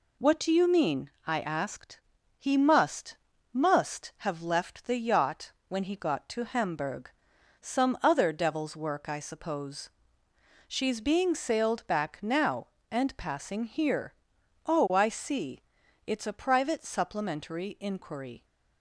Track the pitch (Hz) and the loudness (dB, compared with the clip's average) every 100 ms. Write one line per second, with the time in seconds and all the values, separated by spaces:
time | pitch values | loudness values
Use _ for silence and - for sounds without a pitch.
0 | _ _ 262 311 - 330 349 349 220 135 | _ _ 2 2 2 4 6 6 4 0
1 | 139 _ - 160 - 156 202 - - - | -4 _ -4 -4 -2 -4 -4 -8 -18 -20
2 | _ _ _ _ - 277 285 302 147 - | _ _ _ _ 0 4 6 6 4 -2
3 | - - _ _ _ 247 349 330 143 - | -16 -20 _ _ _ 2 6 4 2 -8
4 | - _ 208 165 170 170 185 - - 247 | -14 _ -6 -4 0 0 -2 -14 -6 -4
5 | 226 190 139 156 - _ _ 190 190 202 | 2 2 2 -4 -16 _ _ -6 -4 -4
6 | 160 139 - - 226 247 196 160 139 131 | -4 -4 -6 -10 -4 -2 -2 -2 -6 -6
7 | - _ _ _ _ _ - - 254 - | -12 _ _ _ _ _ -6 0 0 2
8 | 294 262 180 156 165 151 156 160 156 147 | 2 4 2 2 -2 -2 -8 -6 -6 -6
9 | - 147 - 156 175 147 143 143 - _ | -6 -8 -10 -12 -8 -6 -8 -12 -16 _
10 | _ _ _ _ _ _ _ - 262 233 | _ _ _ _ _ _ _ -4 -2 -2
11 | 220 330 370 302 - 220 220 226 - 165 | 2 2 2 0 0 2 2 0 0 -2
12 | 151 - 208 285 262 123 - _ _ 226 | -2 -6 -2 0 0 -2 -10 _ _ -2
13 | 269 - 160 143 - 202 226 - 302 165 | -2 -4 -6 -6 -6 -6 -6 -2 0 0
14 | - _ _ _ _ _ - 330 208 185 | -4 _ _ _ _ _ 0 2 4 4
15 | 220 - - 277 139 123 _ _ _ _ | 2 0 -6 -4 -4 -10 _ _ _ _
16 | - 208 214 - - 262 269 320 - - | -8 -6 -6 -6 2 2 2 -4 -4 -4
17 | 175 208 208 151 - 165 196 - 202 190 | -4 -2 -4 -6 -6 -8 -8 -8 -6 -6
18 | - 147 131 117 _ _ _ _ | -8 -10 -10 -14 _ _ _ _